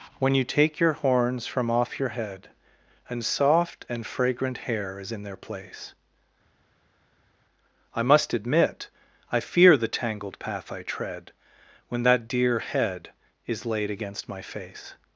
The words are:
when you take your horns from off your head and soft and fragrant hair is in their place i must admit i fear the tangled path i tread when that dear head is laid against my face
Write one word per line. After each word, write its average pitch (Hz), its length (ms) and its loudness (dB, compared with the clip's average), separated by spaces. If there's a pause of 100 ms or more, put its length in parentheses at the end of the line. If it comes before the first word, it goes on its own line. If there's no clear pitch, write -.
(180)
when 135 160 4
you 131 80 4
take 151 360 2
your 165 140 4
horns 127 520 2
from 120 240 -2
off 120 300 0
your 135 100 -2
head 104 400 -8 (600)
and 120 160 -4
soft 160 640 2
and 117 180 -6
fragrant 127 520 -2
hair 98 420 -4
is 98 100 -10
in 104 140 -6
their 101 120 -8
place - 580 -12 (2000)
i 117 80 0
must 139 300 4
admit 127 560 0 (420)
i 120 80 0
fear 175 380 6
the 113 100 -2
tangled 104 540 -4
path 101 320 -8
i 92 100 -8
tread 90 480 -8 (560)
when 120 160 -4
that 123 240 4
dear 123 320 2
head 101 520 -4 (360)
is 110 180 -4
laid 110 240 -2
against 101 380 -6
my 95 140 -8
face - 540 -12 (200)